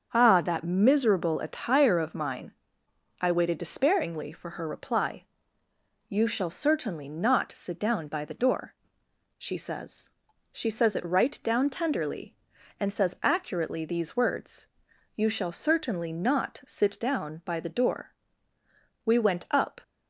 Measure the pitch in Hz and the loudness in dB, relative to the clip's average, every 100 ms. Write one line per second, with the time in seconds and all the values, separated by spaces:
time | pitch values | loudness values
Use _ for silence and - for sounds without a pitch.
0 | _ 226 240 185 175 170 170 185 220 285 | _ 4 6 6 4 -2 0 4 6 6
1 | 247 185 165 156 - - - 269 277 175 | 4 2 2 -2 -4 -8 0 4 4 2
2 | 160 165 147 127 - _ _ _ _ _ | 0 -4 -4 -6 -10 _ _ _ _ _
3 | _ _ 180 170 170 160 160 - 285 381 | _ _ 0 2 2 0 -4 0 2 2
4 | 170 160 151 170 170 170 160 147 - 226 | 0 -4 -8 -10 -12 -8 -6 -8 -2 -2
5 | 156 - _ _ _ _ _ _ _ _ | 0 -6 _ _ _ _ _ _ _ _
6 | _ 202 220 - 175 - 294 311 247 160 | _ 0 0 0 -2 0 2 2 -2 -6
7 | 139 151 214 254 - - - 170 214 202 | -8 -2 0 0 0 -8 -8 -4 -2 -2
8 | 151 151 147 - 254 - - _ _ _ | -4 -8 -8 0 0 0 -4 _ _ _
9 | _ _ _ _ - 180 - 156 - - | _ _ _ _ -8 -6 -4 -8 -6 -8
10 | - _ _ _ _ - 226 208 226 - | -10 _ _ _ _ -6 -4 2 2 0
11 | 165 180 269 - - 233 277 - 330 269 | 0 2 2 0 -2 0 0 0 -2 -2
12 | 147 - - _ _ _ - _ 202 - | -4 -6 -10 _ _ _ -20 _ -2 0
13 | 180 - - - - 180 160 165 160 170 | 0 0 0 0 -2 -4 -2 -4 -4 -2
14 | 160 - 240 - - - - _ _ _ | -2 0 0 -2 -6 -8 -12 _ _ _
15 | _ - 220 - 180 170 - 320 294 180 | _ -2 0 0 -4 -2 0 0 0 -4
16 | 170 165 202 285 - - - - 202 - | -4 -2 0 0 -2 -10 -12 0 0 0
17 | 233 247 151 160 - 165 160 190 247 - | -2 -2 -4 -8 -6 -4 -4 0 0 0
18 | - _ _ _ _ _ _ _ _ _ | -10 _ _ _ _ _ _ _ _ _
19 | - 233 214 180 - 190 - - - _ | 2 4 4 0 0 0 0 -6 -20 _